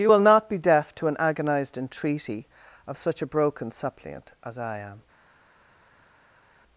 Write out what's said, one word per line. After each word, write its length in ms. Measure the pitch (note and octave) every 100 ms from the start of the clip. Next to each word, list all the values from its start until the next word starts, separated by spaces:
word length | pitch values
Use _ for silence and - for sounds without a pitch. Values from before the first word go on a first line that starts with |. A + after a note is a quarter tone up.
You 80 | G#3
will 140 | G#3+
not 280 | G#3 G#3+ G#3+
be 80 | G3
deaf 380 | F3 D3+ D3
to 140 | - D#3+
an 80 | D3
agonised 580 | D#3+ D3+ D3+ C#3+ C#3 -
entreaty 720 | C3 - D3+ D3 - G#2+ - _ - - -
of 120 | C3+
such 220 | F3 D#3
a 60 | C#3+
broken 460 | D3+ D3 - A2+
suppliant 600 | - C3+ _ - C#2+ - _
as 120 | B2 A#2
I 220 | A#2 G#2
am 240 | G2+ G2+ _ _ _ _ _ _ _ _ _ _ _ _ _ _ _ _ _